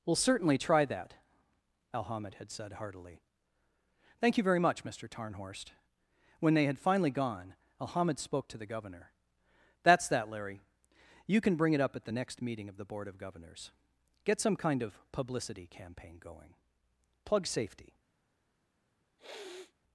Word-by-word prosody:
"We'll 170 - +2
certainly 175 - +5
try 155 +3 +5
that," - - -8 0.8
Alhamid 110 -4 -6
had 100 +1 -16
said 105 -1 -10
heartily. 90 -6 -13 1.0
"Thank 235 0 +4
you 240 - +3
very 185 -2 +4
much, 165 -1 +2
Mister 115 - -11
Tarnhorst." 100 -4 -11 0.7
When 160 -1 +5
they 150 -2 +6
had 140 -2 -1
finally 185 -5 +3
gone, 110 -9 -4 0.2
Alhamid 175 -4 0
spoke 140 +2 -4
to - - -13
the 110 - -11
governor. 100 -5 -11 0.7
"That's 175 0 +8
that, 110 - +1
Larry. 100 -2 -9 0.7
You 210 +5 +5
can 210 -4 +3
bring 160 0 +3
it 145 - +3
up 130 - 0
at 125 - -10
the 115 - -9
next 125 +3 -5
meeting 115 -4 -6
of 95 - -18
the 105 - -11
Board 100 0 -9
of 95 - -15
Governors. 85 -4 -14 0.5
Get 210 0 +2
some 215 -3 +3
kind 145 -8 0
of 105 -5 -9
publicity 120 -8 -6
campaign 85 -1 -18
going. 80 -2 -19 0.7
Plug 210 -4 +1
safety. - - -5
115 Hz, 150 wpm, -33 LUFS, 100-165 Hz, 1.0 s, That's